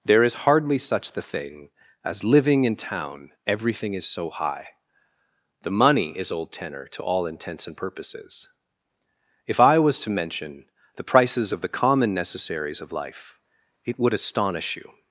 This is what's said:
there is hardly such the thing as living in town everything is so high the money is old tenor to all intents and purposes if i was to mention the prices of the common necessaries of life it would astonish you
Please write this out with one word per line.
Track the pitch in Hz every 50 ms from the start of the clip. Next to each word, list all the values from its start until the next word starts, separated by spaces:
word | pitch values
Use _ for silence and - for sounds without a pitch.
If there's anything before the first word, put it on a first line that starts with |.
| _
there | - 107 113 117
is | 120 - - -
hardly | 143 147 156 156 143 143
such | 127 - - 117 101 - -
the | - 101
thing | - - - 80 71 71 73 73 73 71 _ _ _ _ _ _ _
as | 82 95 101 98
living | 107 131 147 131 147 143 135 131
in | 117 110
town | - - - 104 90 78 69 71 71 69 69 _ _ _
everything | - 101 107 113 117 107 - 117 104 98
is | 95 87
so | - - 95 85 80
high | - - 80 73 69 69 - - _ _ _ _ _ _ _ _ _ _ _ _ _ _ _ _ _ _
the | - 87
money | 98 104 123 139 147 120 87 78 -
is | - 92 -
old | - 82 82 -
tenor | - - 90 80 71 69 69
to | - - - -
all | - 92 92 87
intents | 82 80 80 - 90 82 78 -
and | 87 80
purposes | - 95 95 _ - - - - - - - - - - - _ _ _ _ _ _ _ _ _ _ _ _ _ _ _ _ _ _ _
if | - 110 -
i | 123 135 151
was | 165 156 151 135 -
to | - 110
mention | 104 92 82 82 - - 80 76 71 71 67 _ _ _ _ _ _
the | - -
prices | - - 127 127 123 - 127 113 95 -
of | 87
the | -
common | 90 - - - 127 139 135 123 107 95
necessaries | 90 87 - - 95 - - 85 78 76 73 76 -
of | 78 65
life | 80 76 71 67 - - - - - _ _ _ _ _ _ _ _ _ _
it | 120 120
would | - 120 123 113
astonish | 104 - - - 117 104 98 90 82 80 - -
you | - - - - _ _ _